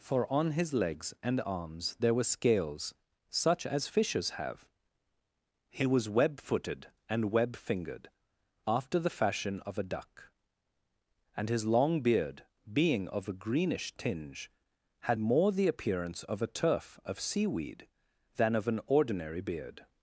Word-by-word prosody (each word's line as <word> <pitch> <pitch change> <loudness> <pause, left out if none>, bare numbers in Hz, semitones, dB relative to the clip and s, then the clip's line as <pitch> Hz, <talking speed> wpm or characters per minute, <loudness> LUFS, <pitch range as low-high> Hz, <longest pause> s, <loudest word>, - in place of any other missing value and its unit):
For 130 -3 +1
on 155 +2 +3
his 165 -1 0
legs 80 - -1
and 125 +2 0
arms 85 -3 -4
there 115 -1 +4
were 125 -1 +2
scales 95 -12 +1 0.3
such 170 -4 +2
as 140 +1 -1
fishes 220 0 +1
have; - - -7 1.0
he 135 - -1
was 130 -4 +3
web 135 +6 +3
footed - - -3 0.2
and 110 -2 0
web 115 +1 +3
fingered, 90 -7 -5 0.6
after 135 +8 +1
the 175 0 0
fashion 100 -1 0
of 100 0 -10
a 105 - 0
duck; 95 - -10 1.0
and 105 +1 -2
his 115 -2 0
long 140 +8 +4
beard, 120 -2 +1 0.3
being 145 - +3
of 105 0 -5
a - - -2
greenish 120 - -1
tinge, 75 -4 -6 0.5
had 120 -2 +1
more 120 - +4
the 195 -1 +2
appearance 90 - -2
of - - -5
a - - +1
turf - - -1
of - - -6
seaweed 205 - -2 0.5
than 115 0 +4
of 110 +1 0
an 110 -2 +1
ordinary 95 - +2
beard. 100 - -7
115 Hz, 145 wpm, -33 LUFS, 95-140 Hz, 1.0 s, there